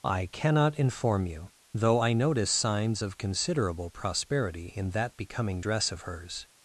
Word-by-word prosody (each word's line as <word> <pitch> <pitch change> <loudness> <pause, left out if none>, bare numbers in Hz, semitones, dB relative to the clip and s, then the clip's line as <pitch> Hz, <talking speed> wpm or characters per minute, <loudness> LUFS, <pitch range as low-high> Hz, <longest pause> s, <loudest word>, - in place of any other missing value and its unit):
I 95 -1 0
cannot 150 - +2
inform 115 -7 +1
you, 85 +3 -12 0.2
though 115 +1 +4
I 115 0 +3
notice 115 -4 +2
signs 110 -1 +2
of 100 -2 -6
considerable 95 - -1
prosperity 90 - -2
in 95 -1 -4
that 110 +5 -2
becoming 105 -3 -5
dress 105 +3 +1
of 95 -3 -10
hers. 85 -1 -9
105 Hz, 155 wpm, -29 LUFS, 90-120 Hz, 0.2 s, though